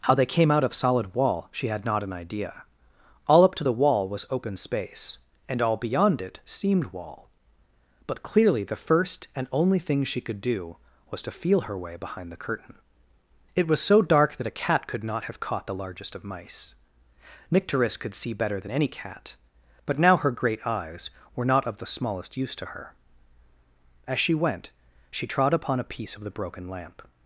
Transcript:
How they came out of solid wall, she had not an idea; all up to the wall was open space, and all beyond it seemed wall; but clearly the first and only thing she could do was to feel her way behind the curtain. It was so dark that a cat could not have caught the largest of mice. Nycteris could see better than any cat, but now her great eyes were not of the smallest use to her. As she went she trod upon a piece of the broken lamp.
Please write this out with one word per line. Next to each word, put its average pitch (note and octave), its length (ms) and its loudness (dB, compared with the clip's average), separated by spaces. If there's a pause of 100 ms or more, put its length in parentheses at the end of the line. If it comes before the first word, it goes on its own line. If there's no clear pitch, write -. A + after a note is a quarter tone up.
How - 100 6
they C3+ 100 4
came E3 240 4
out D3+ 140 4
of B2+ 100 0
solid B2 400 0
wall, A2+ 380 -2
she - 160 -6
had G#2+ 180 -6
not G#2+ 180 0
an F#2+ 100 -6
idea; F2+ 500 -8 (640)
all E3 160 10
up F3+ 100 6
to - 100 -8
the C3+ 120 2
wall A#2 340 4
was G2+ 220 -6
open B2 260 -4
space, - 640 -6 (280)
and A#2+ 160 -4
all A2+ 140 2
beyond C3 460 2
it - 240 -10
seemed F#3+ 480 0
wall; E2+ 360 -14 (760)
but - 160 -6
clearly F3+ 400 6
the - 140 -4
first - 580 0
and C3 160 -2
only F3+ 260 4
thing C#3+ 280 0
she - 160 -4
could G#2+ 180 -6
do G2 380 -2 (320)
was - 140 -6
to - 140 -8
feel F3+ 240 2
her G2+ 160 -6
way E2+ 200 -8
behind F2+ 340 -10
the E2 80 -14
curtain. - 360 -8 (800)
It F3 120 2
was D#3 140 4
so G#3 200 8
dark D3+ 360 4
that A2+ 100 -4
a - 140 -8
cat - 260 0
could G#2+ 160 -6
not A2 220 -4
have - 160 -10
caught - 260 -4
the F#2+ 140 -6
largest F#2 340 -8
of F2+ 80 -10
mice. F#2+ 520 -10 (760)
Nycteris C#3+ 460 2
could G2+ 180 -8
see - 160 -2
better G#2 300 -4
than F#2+ 100 -10
any C3+ 200 0
cat, - 460 -14 (520)
but C#3+ 100 -2
now F3 200 6
her C#3 140 0
great A#2 360 -2
eyes F2 420 -6 (260)
were B2 100 -4
not C3 200 4
of A2 140 -6
the - 80 -6
smallest G2+ 500 -4
use C3 200 -4
to - 100 -10
her. - 260 -14 (1120)
As C3 120 -2
she - 160 2
went D3+ 340 -2 (400)
she - 160 -8
trod C#3 300 2
upon C3+ 240 -2
a - 140 -6
piece - 220 -8
of G#2 80 -14
the G#2 140 -8
broken F2+ 320 -8
lamp. F2+ 320 -12 (240)